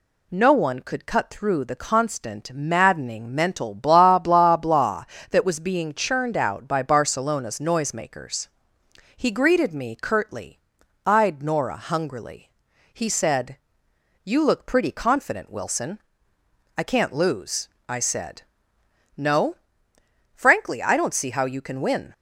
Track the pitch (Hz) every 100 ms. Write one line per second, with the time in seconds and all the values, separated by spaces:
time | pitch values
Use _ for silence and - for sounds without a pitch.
0 | _ _ _ 185 254 285 147 127 - 143
1 | - 226 - - 208 165 120 120 - 220
2 | 226 - 117 104 - 131 151 170 190 170
3 | 123 110 117 135 175 - 117 101 143 165
4 | 185 185 170 175 170 165 160 151 120 90
5 | - - - 190 185 156 170 180 160 147
6 | - 254 247 175 113 101 117 139 131 147
7 | 143 131 135 147 117 - 151 170 147 110
8 | - - 65 - - _ _ _ _ _
9 | _ _ 254 202 294 349 254 151 123 113
10 | - 214 208 123 73 _ _ _ _ _
11 | 190 214 208 143 147 156 120 80 - 160
12 | 156 123 - - _ _ _ _ _ -
13 | 226 - 170 135 127 135 _ _ _ _
14 | _ _ - 262 294 175 - 254 170 -
15 | 220 277 - 101 - 101 95 - 123 208
16 | _ _ _ _ _ _ _ - 165 240
17 | 175 135 180 110 73 - - _ - 123
18 | - 113 85 - _ _ _ _ _ _
19 | _ - 143 147 254 359 _ _ _ _
20 | _ _ _ _ 254 392 - 127 - 233
21 | 220 - 131 135 131 131 - 131 180 247
22 | - _